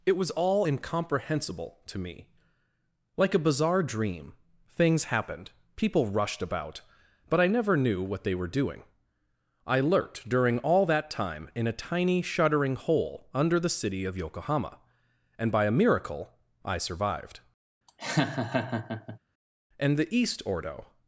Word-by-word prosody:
It 190 - +6
was 185 -3 0
all 190 +5 +2
incomprehensible 145 - -3
to 100 - -8
me: 90 -2 -11 0.8
like 195 +1 +3
a 165 - +3
bizarre 160 +5 +4
dream, 105 - -5 0.3
things 165 -2 +3
happened, - - -3 0.2
people 170 - +1
rushed 105 0 -1
about, - - -6 0.5
but 165 +3 +4
I 180 - +7
never 205 -5 +3
knew 110 -8 +1
what 95 0 -5
they 100 -3 -1
were 90 +7 -4
doing. 135 - -2 0.8
I 130 +2 +2
lurked 150 - 0
during 125 0 +3
all 180 +9 +4
that 155 -3 +1
time 85 - -5
in 115 -1 -2
a 115 - -4
tiny 180 +1 +1
shuddering 150 -6 +2
hole 160 +5 -1
under 165 +6 +3
the 175 -1 +1
city 95 -3 -2
of 95 0 -5
Yokohama, 80 -4 -4 0.6
and 115 0 0
by 105 -1 +3
a 105 - +2
miracle - - +1 0.3
I - - -2
survived. 105 0 -3 2.4
And 140 +1 +2
the 155 +9 -1
East 230 -3 +2
ordo. - - -6
145 Hz, 140 wpm, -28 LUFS, 105-175 Hz, 2.4 s, I